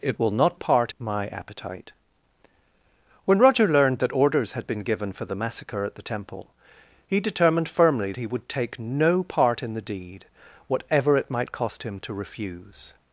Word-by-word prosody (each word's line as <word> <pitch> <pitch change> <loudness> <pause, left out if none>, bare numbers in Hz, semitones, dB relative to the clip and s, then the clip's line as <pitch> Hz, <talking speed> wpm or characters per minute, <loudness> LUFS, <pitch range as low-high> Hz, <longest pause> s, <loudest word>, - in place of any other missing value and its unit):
It 135 - -3
will 115 -2 +2
not 170 +12 +3
part 120 -8 +1
my 105 -4 -4
appetite." - - -11 1.3
When 195 0 +5
Roger 245 -2 +7
learned 140 -4 +4
that 125 - 0
orders 140 +1 +2
had 120 -3 -7
been 105 - -4
given 105 -3 -3
for - - -8
the 100 - -6
massacre 110 -1 -5
at 100 - -6
the - - -14
temple, 105 -3 -9 0.6
he 195 - +1
determined 165 -6 +2
firmly 135 - +3
he 120 -2 -6
would 125 +2 -6
take 125 -2 -4
no 155 +10 +2
part 120 -9 +1
in 115 -2 -6
the 110 - -5
deed, 95 -3 -11 0.4
whatever 145 -1 +2
it 135 - -1
might 120 0 -3
cost 115 -3 -5
him 100 -4 -8
to - - -8
refuse. 95 -2 -10
120 Hz, 175 wpm, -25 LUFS, 105-145 Hz, 1.3 s, Roger